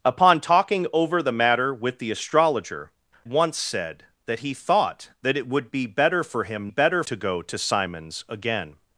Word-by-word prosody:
Upon 175 Hz, +5 st, +6 dB
talking 180 Hz, +3 st, +3 dB
over 165 Hz, +2 st, +2 dB
the -, -, -1 dB
matter 120 Hz, +2 st, +3 dB
with 125 Hz, 0 st, -5 dB
the 115 Hz, -2 st, -5 dB
astrologer 155 Hz, +7 st, 0 dB, 0.4 s
once 160 Hz, +5 st, +1 dB
said -, -, -4 dB, 0.2 s
that 115 Hz, 0 st, -4 dB
he 140 Hz, -1 st, -5 dB
thought -, -, 0 dB
that 135 Hz, +2 st, +1 dB
it 145 Hz, -, -4 dB
would 130 Hz, -3 st, -2 dB
be 130 Hz, 0 st, -3 dB
better 165 Hz, -, +2 dB
for 120 Hz, -8 st, -4 dB
him 105 Hz, -2 st, -8 dB
better 165 Hz, -, +2 dB
to 125 Hz, -, -5 dB
go 90 Hz, -4 st, -4 dB
to -, -, -8 dB
Simon's 85 Hz, -5 st, -3 dB
again. 105 Hz, -9 st, -5 dB
125 Hz, 175 wpm, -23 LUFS, 110-160 Hz, 0.4 s, Upon